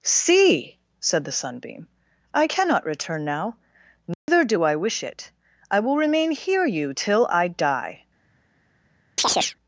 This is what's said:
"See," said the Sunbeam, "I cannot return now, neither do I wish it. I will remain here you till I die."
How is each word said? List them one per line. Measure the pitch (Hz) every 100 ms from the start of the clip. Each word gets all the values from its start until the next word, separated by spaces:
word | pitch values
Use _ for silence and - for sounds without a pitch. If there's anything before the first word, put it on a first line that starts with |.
"See," | - - - 370 381 151 - _ _ _
said | - 165
the | 139
Sunbeam, | 135 135 123 117 - - _ _ _ _
"I | -
cannot | 311 - 370 214
return | 160 151 - 160
now, | 147 147 202 - _ _ _ _ -
neither | - - 349
do | 262 202
I | 156 151
wish | 214 -
it. | 139 - - _ _ _ _
I | 196
will | 233 294
remain | 311 311 320
here | 285 - 381
you | 339 165 143
till | 139 - 208 160
I | 175 180
die." | 170 147 131 85 - _ _ _ _ _ _ _ _ _ _ _ - - - - -